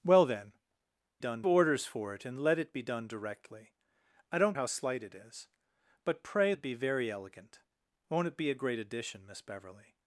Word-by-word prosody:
"Well, 185 -1 +10
then, 105 -6 -5 0.6
done 115 -2 -5
orders 175 -6 +6
for 100 -1 -6
it, 100 - -12
and 130 +1 -9
let 160 +3 +4
it 160 0 -4
be 130 - -5
done 115 -2 -5
directly. 110 0 -11 0.6
I 170 - +1
don't 205 -1 +4
how 135 -9 -1
slight 130 0 -2
it 100 - -14
is, 115 +4 -15 0.6
but 165 -2 -2
pray 200 -1 +3
it 195 - -2
be 130 -3 -5
very 130 -2 0
elegant. 95 -2 -13 0.5
Won't 170 +2 +1
it 170 - -7
be 155 -3 0
a - - -2
great 130 -3 -2
addition, 110 -2 -7
Miss 100 -1 -13
Beverley?" 100 +3 -15
125 Hz, 190 wpm, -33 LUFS, 110-160 Hz, 0.6 s, Well